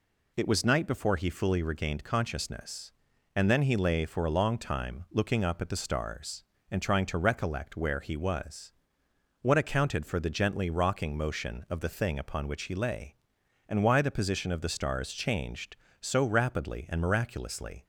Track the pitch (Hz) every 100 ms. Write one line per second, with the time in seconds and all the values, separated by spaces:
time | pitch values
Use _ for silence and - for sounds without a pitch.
0 | _ _ _ - 92 107 120 143 160 123
1 | 107 92 92 - 98 90 80 78 78 73
2 | - 117 113 - - - - - - _
3 | _ _ _ 98 95 131 135 113 87 80
4 | 80 - 82 82 107 117 - 67 62 64
5 | 87 - 107 117 90 85 95 95 - 65
6 | 55 58 - - _ _ _ 95 - 98
7 | 95 87 98 117 87 71 71 - 80 69
8 | - 76 92 85 - - - _ _ _
9 | _ _ _ _ 120 147 - 139 139 -
10 | 76 90 80 - 101 98 90 82 90 98
11 | 78 73 78 - 64 60 - 85 80 -
12 | 104 71 - 76 73 73 - 92 120 53
13 | 65 _ _ _ _ _ - 107 107 131
14 | 143 - 98 95 92 85 80 - 71 65
15 | 67 - - 98 60 60 - - _ _
16 | - 131 131 110 123 - 71 58 - 82
17 | 87 107 117 - - - 110 -